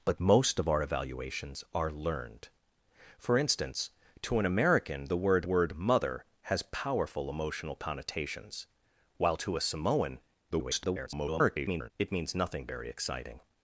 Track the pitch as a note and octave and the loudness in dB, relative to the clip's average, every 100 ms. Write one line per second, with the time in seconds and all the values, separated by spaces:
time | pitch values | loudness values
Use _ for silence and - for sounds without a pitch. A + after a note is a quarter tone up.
0 | - F2 F#2 A2 C3 - D#2+ D2+ D2 C#2+ | 0 2 6 8 6 0 2 2 2 -2
1 | C2+ B1+ B1+ - C#2+ C#2 - F2 D#2+ D2+ | -4 -6 -8 -8 -10 -12 -6 -2 -2 -2
2 | D#2+ D2 A#1 A1 - _ _ _ _ _ | -2 -2 -8 -14 -20 _ _ _ _ _
3 | - - - B2 A#2+ - C#2 - - _ | -20 -10 2 2 4 0 -2 -4 -8 _
4 | _ - - A#2 G2 F#2 D#3+ D3+ - C#2+ | _ -12 -2 2 2 2 4 2 2 -8
5 | C#2 F2+ G2 F#2 E2+ F2+ E2+ D#2 G2+ B2 | -2 0 4 4 4 2 2 0 2 2
6 | C2+ B1 - _ - F#2 - - C#3 B2 | 2 -4 -12 _ -2 -2 -2 -6 -2 -2
7 | D#2 - C#2 D2+ D#2 - D#2 C#2 - C#2+ | -2 -2 -4 -2 -4 -4 -8 -6 -6 -6
8 | - - D2 - G#2 - - _ _ _ | -6 -6 -4 -8 -10 -14 -14 _ _ _
9 | _ _ E2+ D#2+ - D#2+ - D#2+ E2 C#3+ | _ _ 2 2 0 0 -2 0 2 2
10 | D2+ C2 _ _ _ E2+ B1+ - F#2+ F#2 | 0 -4 _ _ _ -2 0 -2 -2 -2
11 | C2 C#2+ D2 D#2+ C3+ - C#2+ E2+ A#1 - | -4 -4 -2 2 2 2 -2 -2 -6 -4
12 | - F#2+ D#2 F2+ F2+ D2 B1 B1 A#1 - | -2 0 -2 0 -2 -2 -8 -8 -8 -6
13 | - B1+ A#1+ - _ _ | -6 -6 -8 -14 _ _